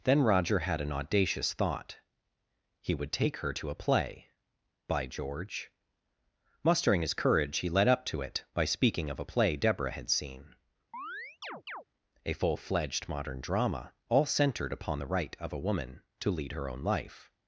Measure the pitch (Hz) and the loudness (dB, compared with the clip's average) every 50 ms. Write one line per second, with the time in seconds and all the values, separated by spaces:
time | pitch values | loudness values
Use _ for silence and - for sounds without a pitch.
0 | _ 127 139 151 135 110 101 92 90 - 107 87 80 92 82 73 73 73 73 69 | _ 4 4 6 6 6 6 6 4 4 2 2 2 0 0 0 0 -2 -2 -2
1 | 71 - 104 101 95 - - - - - - - 104 87 71 - - - - - | -2 2 4 4 4 2 0 -2 -4 -4 0 0 0 0 0 -2 -6 -12 -18 -20
2 | _ _ _ _ _ _ _ _ _ _ _ _ _ _ _ _ _ - 85 69 | _ _ _ _ _ _ _ _ _ _ _ _ _ _ _ _ _ -2 -2 -2
3 | 73 73 - - - 151 - - - 71 69 - - 73 73 - - - 139 104 | -2 -4 -2 0 0 0 0 -2 -6 -6 -4 -4 -6 -6 -6 -4 0 2 2 2
4 | 71 58 50 - - _ _ _ _ _ _ _ _ _ _ _ _ - 82 71 | 2 -2 -8 -14 -20 _ _ _ _ _ _ _ _ _ _ _ _ -2 0 0
5 | 67 64 - - 71 67 71 76 92 101 - - - - _ _ _ _ _ _ | 0 -4 -4 -4 -4 -4 -4 -6 -6 -6 -8 -10 -12 -12 _ _ _ _ _ _
6 | _ _ _ _ _ _ _ _ _ _ _ _ - 160 170 - - 127 104 87 | _ _ _ _ _ _ _ _ _ _ _ _ 2 2 2 4 4 4 4 4
7 | 82 - - - - 135 107 82 73 71 73 - - 85 82 95 101 120 127 - | 2 0 -2 0 2 4 4 4 2 0 -2 -4 -2 2 4 4 6 6 4 2
8 | - - - 73 67 67 - - - _ _ 85 80 - - - 135 117 - - | 0 -6 -4 -4 -4 -4 -6 -10 -10 _ _ 0 0 0 2 2 2 2 2 0
9 | 78 73 69 - 73 - - 123 110 90 76 71 - 110 107 - 67 64 - 69 | -4 -4 -4 -6 -8 -4 0 2 2 2 2 2 2 0 2 0 -2 -4 -4 -6
10 | 62 - - - - 67 65 65 73 78 - _ _ _ _ _ _ _ - 988 | -4 -2 -2 -2 -2 -6 -12 -14 -18 -20 -20 _ _ _ _ _ _ _ -12 -10
11 | - - - 415 480 539 622 _ - 571 392 - _ - - - - _ _ _ | -10 -10 -10 -10 -12 -14 -16 _ -12 -12 -12 -12 _ -14 -16 -16 -16 _ _ _
12 | _ _ _ _ _ - 78 - - 85 78 - - - 98 87 78 71 - - | _ _ _ _ _ -6 -2 0 2 0 0 0 -2 0 0 0 0 0 -4 -6
13 | - - 78 71 71 73 65 65 67 - 87 104 123 110 80 64 62 - _ _ | -6 -4 -4 -4 -4 -6 -6 -8 -4 -2 0 0 2 0 -2 -4 -6 -10 _ _
14 | _ _ 117 135 151 - - - 143 143 123 - 73 64 69 - - - 76 71 | _ _ 2 2 2 2 0 2 2 2 2 -2 -4 -6 -6 -6 -2 -4 -2 -2
15 | 71 69 92 92 80 69 - - 87 82 - 71 76 98 107 82 65 62 65 69 | -2 -2 -2 -2 -2 -4 -6 -8 -8 -6 -4 -2 -2 0 0 -2 -2 -6 -12 -18
16 | _ _ _ _ - 107 90 80 73 62 69 76 69 65 64 65 73 98 107 160 | _ _ _ _ -2 0 0 0 -4 -4 -4 -4 -4 -4 -4 -2 -2 0 0 0
17 | - - - - - _ _ _ _ | -2 -6 -14 -20 -20 _ _ _ _